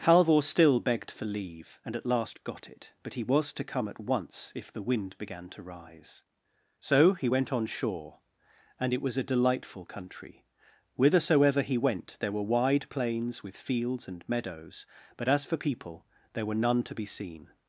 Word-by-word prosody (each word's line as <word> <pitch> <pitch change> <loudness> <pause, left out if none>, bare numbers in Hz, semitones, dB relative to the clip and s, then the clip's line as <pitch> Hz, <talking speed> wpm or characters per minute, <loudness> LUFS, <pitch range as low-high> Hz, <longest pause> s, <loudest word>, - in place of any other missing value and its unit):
Halvor 165 -2 +7
still 145 -3 +5
begged 120 -2 -2
for - - -8
leave, 95 -6 -7
and 115 - -6
at 120 - -5
last 120 -2 -1
got - - -9
it, - - -19
but - - -9
he 120 - -4
was 145 +6 +2
to - - -5
come - - -3
at - - -12
once - - -3
if - - -10
the - - -7
wind 100 -4 -2
began 90 -4 -9
to 100 - -13
rise. 85 -4 -15 0.6
So 155 +7 +6
he 135 -10 -2
went 130 0 +1
on 120 -4 0
shore, - - -5 0.6
and 125 0 0
it 125 - -1
was 135 -1 -2
a 130 - -2
delightful 125 -7 +1
country; 90 +1 -13 0.5
whithersoever 145 -1 +5
he 135 -1 0
went 120 -7 -1
there 100 - -2
were 105 0 -2
wide 125 +6 +2
plains 120 -3 -3
with 100 -1 -12
fields 125 -2 -3
and 90 -2 -10
meadows, 95 -10 -6 0.3
but 120 - -4
as 145 +1 +4
for 165 +3 -2
people, 115 - -5 0.3
there 110 -2 -4
were 105 - -3
none 120 +2 +2
to - - -9
be 110 - -5
seen. 90 -6 -9
120 Hz, 185 wpm, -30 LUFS, 100-135 Hz, 0.6 s, Halvor